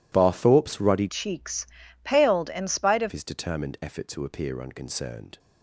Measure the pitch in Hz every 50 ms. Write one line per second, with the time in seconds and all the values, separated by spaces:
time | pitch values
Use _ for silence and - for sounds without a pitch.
0 | _ _ - 92 92 92 90 - - 120 127 151 151 - - - 104 104 95 95
1 | 101 95 - - - 208 180 - - - - - - _ - - - - _ _
2 | _ - 269 294 302 247 196 175 165 160 160 180 190 190 - - - 196 214 226
3 | 226 208 - 76 - - 71 - - 87 82 76 71 69 64 _ - 76 - -
4 | - - - 78 71 69 - - 78 69 64 62 64 65 - - 67 67 - -
5 | 71 62 58 55 50 - - _ _ _ _ _